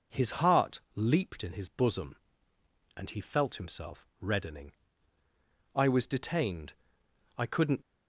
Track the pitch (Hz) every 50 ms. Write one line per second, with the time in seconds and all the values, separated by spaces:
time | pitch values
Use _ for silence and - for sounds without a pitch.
0 | _ _ - - 127 - - - 165 175 180 143 101 - - - _ _ _ 104
1 | 110 117 139 185 180 - - - - 87 85 101 95 - _ - 127 117 - 98
2 | 78 - - _ _ _ _ _ _ _ _ _ _ _ _ _ _ _ _ -
3 | - - - 107 - - - 147 143 135 - - 92 87 - - 82 82 78 -
4 | - _ _ _ - 95 107 101 92 80 76 73 69 69 _ _ _ _ _ _
5 | _ _ _ _ _ _ _ _ _ _ _ _ _ _ _ 135 135 135 127 127
6 | - - - 131 - - 165 170 139 101 87 82 78 69 - _ _ _ _ _
7 | _ _ _ _ _ _ _ - 120 - - - 160 143 139 - _ _ _ _
8 | _